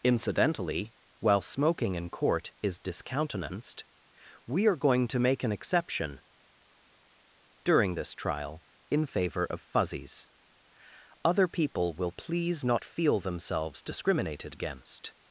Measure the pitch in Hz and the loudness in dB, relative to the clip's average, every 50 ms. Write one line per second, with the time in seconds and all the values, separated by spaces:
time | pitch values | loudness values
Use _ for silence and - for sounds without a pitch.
0 | - 127 123 117 - 107 87 98 107 151 160 - 95 80 76 82 104 113 - - | 4 4 4 4 2 2 2 2 2 2 2 -2 -4 -2 -2 -4 -4 -6 -10 -20
1 | _ _ _ _ - 110 101 101 - - - - 143 160 170 - 123 101 92 87 | _ _ _ _ 4 4 4 4 4 0 0 2 2 2 2 2 -2 -2 0 -2
2 | 85 82 - - 147 127 87 82 - - - _ - 98 90 - - 92 87 - | -4 -6 -4 0 2 2 2 2 -2 -6 -10 _ -2 -2 -2 -2 -4 -2 -4 -4
3 | - - 127 139 156 147 - 98 82 67 87 107 - - - - - _ _ _ | -4 -2 -4 -2 -2 -2 -4 -6 -6 -6 -6 -4 -4 -4 -6 -6 -12 _ _ _
4 | _ _ - - - - - - _ - 123 185 214 220 180 135 - 139 123 127 | _ _ -20 -20 -20 -20 -20 -18 _ -4 -2 2 2 2 2 4 4 4 4 4
5 | 127 117 - 123 123 123 135 - - 113 104 - - - - 175 170 - - - | 2 2 2 2 2 2 2 2 0 -2 -2 -2 0 0 0 0 0 -2 -4 -4
6 | 80 73 71 65 _ - _ _ _ _ _ _ _ _ _ _ _ _ _ _ | -2 -4 -6 -10 _ -20 _ _ _ _ _ _ _ _ _ _ _ _ _ _
7 | _ _ _ _ _ _ _ _ _ _ _ _ _ 175 170 131 104 92 90 82 | _ _ _ _ _ _ _ _ _ _ _ _ _ 4 6 6 6 4 0 -2
8 | 76 - - - - 95 76 76 73 71 80 85 _ _ _ _ _ _ 147 151 | -2 -4 -6 -4 -2 -4 -2 -2 -4 -8 -10 -12 _ _ _ _ _ _ 0 0
9 | 156 - - 101 90 87 - 92 90 - - 87 - - - 123 95 85 87 69 | 0 0 0 0 0 0 0 -2 -2 -2 -4 -10 -10 0 0 0 2 2 -2 -8
10 | 69 69 - - - _ _ _ _ _ _ _ _ _ _ - - - - - | -8 -6 -8 -8 -8 _ _ _ _ _ _ _ _ _ _ -20 -20 -20 -20 -20
11 | - - - _ - 160 175 196 190 180 - 180 160 - - 95 87 87 78 78 | -20 -20 -20 _ -2 0 4 4 2 2 2 0 0 0 0 0 -2 -2 0 -2
12 | 90 90 - - - - 165 175 170 170 175 147 127 123 120 113 - - - - | -4 -4 -4 -8 -8 -4 -4 -2 -2 -2 -2 -2 0 0 0 0 -2 -6 -4 0
13 | 170 151 120 101 - 95 87 87 - - 92 80 80 80 - - - - - - | 2 2 2 2 0 -2 -4 -2 -2 -2 0 0 -2 -2 -6 -6 -6 -4 -6 -2
14 | - 190 190 143 101 82 76 - - - - - 87 78 69 65 - - - - | 0 0 0 2 0 -2 -4 -6 -8 -12 -8 -6 -6 -8 -8 -8 -6 -6 -6 -6
15 | - - - _ - _ | -8 -14 -18 _ -20 _